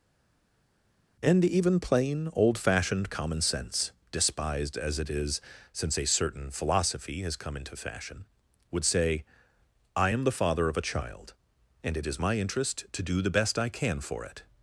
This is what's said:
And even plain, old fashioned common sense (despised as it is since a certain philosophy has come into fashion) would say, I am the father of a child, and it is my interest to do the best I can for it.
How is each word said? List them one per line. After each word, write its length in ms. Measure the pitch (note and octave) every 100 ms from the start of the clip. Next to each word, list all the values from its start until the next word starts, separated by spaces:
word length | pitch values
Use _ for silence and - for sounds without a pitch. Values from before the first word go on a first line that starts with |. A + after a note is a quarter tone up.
| _ _ _ _ _ _ _ _ _ _ _ _
And 220 | C3+ F#3
even 360 | F3 F#3 F3+ F3+
plain, 480 | - B2 C3+ D3 D#3+
old 260 | - A2 A#2
fashioned 520 | - F#2 F2+ G2 G2+
common 300 | - D#2 D#2+
sense 520 | - C#2 - - - _ _
(despised 640 | - - - D2+ D2 D2 -
as 220 | D2+ D2+
it 100 | D2+
is 300 | D2 D2 C#2+ - - -
since 260 | - E2 D#2
a 80 | C#2
certain 420 | - D#2+ D2 C#2
philosophy 760 | - D2+ F#2 E2+ D2 - D#2
has 140 | F2+ -
come 200 | - C#2
into 200 | C#2 C#2+
fashion) 500 | - A1 - - - _ _ _ _
would 140 | F2
say, 400 | - F2+ E2 D#2 - - _ _ _ _ _ -
I 140 | F#2+
am 160 | A#2
the 60 | C3
father 380 | - F2+ D#2+ E2
of 80 | D#2
a 40 |
child, 520 | - - B1 G1+ - _ _ _ _ _
and 140 | E2+ D#2+
it 100 | D2
is 140 | C#2+
my 200 | F2 A3
interest 480 | F#3+ C3 C#3 - -
to 100 | -
do 200 | E2+ F#2
the 80 | F#2+
best 280 | G2 G#2+ -
I 120 | A#2
can 300 | - B2+ C#2+
for 260 | - A1+ A#1
it. 180 | - - _